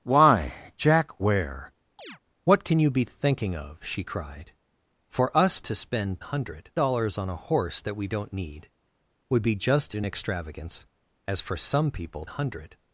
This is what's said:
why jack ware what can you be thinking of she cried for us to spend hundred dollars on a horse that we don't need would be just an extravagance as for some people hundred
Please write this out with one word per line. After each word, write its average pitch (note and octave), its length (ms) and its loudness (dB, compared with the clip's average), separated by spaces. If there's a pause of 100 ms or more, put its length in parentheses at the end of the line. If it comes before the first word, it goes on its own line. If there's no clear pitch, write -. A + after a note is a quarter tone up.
why B2+ 500 6 (240)
jack D#3 420 2
ware E2+ 520 0 (720)
what F#3+ 200 6
can D#3+ 140 2
you D3+ 140 4
be B2 120 2
thinking A2+ 520 -2
of D2 280 -10
she - 200 -6
cried D2 480 -10 (580)
for - 260 0
us F#3 260 4
to - 120 -6
spend G2+ 480 -4
hundred A2+ 540 -8
dollars B2 440 0
on F#2+ 100 -4
a F2 220 -8
horse G2+ 320 0
that G#2 160 -6
we G2+ 100 -4
don't G#2 240 -6
need D#2+ 380 -8 (580)
would B2 140 2
be A2 140 2
just C3+ 400 0
an G#2 80 -4
extravagance E2+ 840 -6 (440)
as G2 120 -2
for - 140 -6
some D3 380 0
people D#2+ 340 -8
hundred A2+ 500 -8 (180)